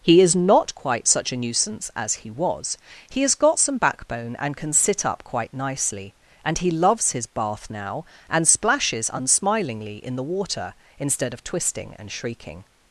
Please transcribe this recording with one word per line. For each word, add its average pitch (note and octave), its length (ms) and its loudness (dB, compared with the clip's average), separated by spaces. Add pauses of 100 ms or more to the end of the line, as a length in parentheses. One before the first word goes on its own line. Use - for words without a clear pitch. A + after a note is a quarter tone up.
He E3+ 160 10
is F#3 160 8
not F#3+ 380 4
quite A#2+ 340 -2
such - 240 2
a B2+ 60 -6
nuisance A#2+ 580 -4
as A2 200 -4
he - 160 -14
was; A#2+ 440 -4 (340)
he C4 120 -2
has C#4 140 2
got D#4+ 240 4
some C#4 180 0
backbone A#2+ 640 -2
and C#3+ 160 -4
can D3+ 180 -6
sit - 320 2
up A2+ 200 -4
quite - 280 -6
nicely, C3 640 -6 (300)
and D#3 140 0
he F3+ 120 2
loves F3+ 420 2
his A#2+ 140 -4
bath G#2+ 440 -6
now G#2 340 -8 (240)
and D#3+ 180 2
splashes G3+ 680 2
unsmilingly B2+ 920 -2
in B2+ 120 -6
the B2+ 60 -4
water D3+ 520 -6 (240)
instead C3+ 340 -2
of A#2+ 100 -14
twisting - 560 -6
and G2 120 -14
shrieking. G2 540 -10 (260)